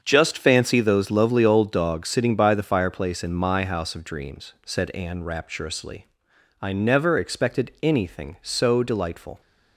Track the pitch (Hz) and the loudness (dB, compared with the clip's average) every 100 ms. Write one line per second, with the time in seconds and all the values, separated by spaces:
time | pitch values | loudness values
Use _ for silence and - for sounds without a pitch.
0 | - 139 160 - 139 127 120 123 107 101 | 4 4 4 2 4 4 4 2 4 2
1 | 98 104 113 123 110 110 104 98 85 82 | 2 2 2 4 6 4 2 0 -2 -4
2 | - - 120 107 107 104 98 95 92 - | -4 0 0 4 2 2 0 0 0 -2
3 | 92 87 87 87 90 95 95 85 82 85 | -6 -4 -6 -2 0 0 -2 -4 -6 -10
4 | 80 78 69 - - _ - - 90 - | -12 -10 -10 -14 -20 _ -8 -6 -4 -6
5 | 87 87 82 82 - - 78 - - - | -8 -8 -6 -8 -10 -12 -10 -10 -12 -16
6 | _ _ _ _ _ _ 98 98 110 139 | _ _ _ _ _ _ -6 -2 2 2
7 | 170 151 87 - 127 - 127 _ 151 147 | 2 -2 -4 -4 -2 -2 -4 _ 0 0
8 | 87 - 69 92 - - 123 120 123 107 | -2 -10 -14 -14 -10 -2 2 2 0 -2
9 | 85 85 - - _ _ _ | -4 -8 -16 -18 _ _ _